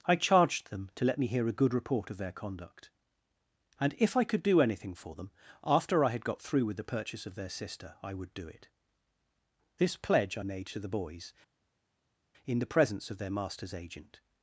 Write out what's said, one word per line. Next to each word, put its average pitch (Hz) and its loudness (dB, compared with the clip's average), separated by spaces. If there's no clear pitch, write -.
I 180 6
charged - 4
them 98 -8
to 127 0
let 127 2
me 131 2
hear 117 2
a 113 0
good 123 4
report 120 -2
of 101 -8
their 92 -6
conduct; - -10
and 143 0
if 226 4
I 254 4
could 220 0
do 190 6
anything 107 0
for - -14
them, 92 -10
after 156 4
I 131 4
had 117 -4
got - -4
through 135 2
with 104 -2
the 107 -8
purchase - -6
of 92 -12
their 95 -8
sister, - -12
I 98 -8
would 92 -8
do 87 -10
it. - -18
This 180 0
pledge 113 0
I 104 -6
made 95 -6
to - -8
the 101 -8
boys, 87 -6
in 123 0
the 123 -2
presence 104 2
of 98 -8
their 98 -4
master's 98 -6
agent. 85 -14